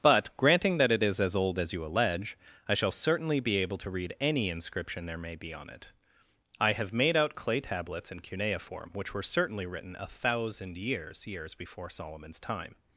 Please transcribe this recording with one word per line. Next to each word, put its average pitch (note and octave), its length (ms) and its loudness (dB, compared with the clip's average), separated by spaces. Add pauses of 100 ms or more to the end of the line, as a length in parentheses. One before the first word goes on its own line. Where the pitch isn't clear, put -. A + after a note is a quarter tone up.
But, B2 340 6
granting F3 440 6
that B2+ 120 6
it A2 120 6
is G2+ 160 4
as F#2+ 160 4
old F#2+ 240 4
as E2+ 140 0
you E2 120 -4
allege, F#2+ 520 0 (300)
I G#2 60 4
shall G2+ 200 2
certainly D#3 480 2
be A2+ 180 2
able F#2 200 0
to G2 120 -8
read F2+ 300 -4
any C#3 280 2
inscription E2+ 580 -6
there E2 120 -6
may E2+ 160 -8
be E2 180 -10
on D2 180 -12
it. - 220 -18 (680)
I G#2+ 120 6
have G2+ 200 -2
made C#3+ 240 4
out D3+ 200 2
clay A#2+ 240 0
tablets F2 520 -6
in F2+ 80 -10
Cuneiform F2+ 720 -4
which - 220 -6
were G2+ 80 -2
certainly G#2+ 440 0
written F2+ 340 -8
a - 80 -8
thousand A2+ 680 -4
years F#2 500 -6
years F2 280 -8
before - 360 -12
Solomon's D#2 500 -10
time." F2+ 340 -6 (220)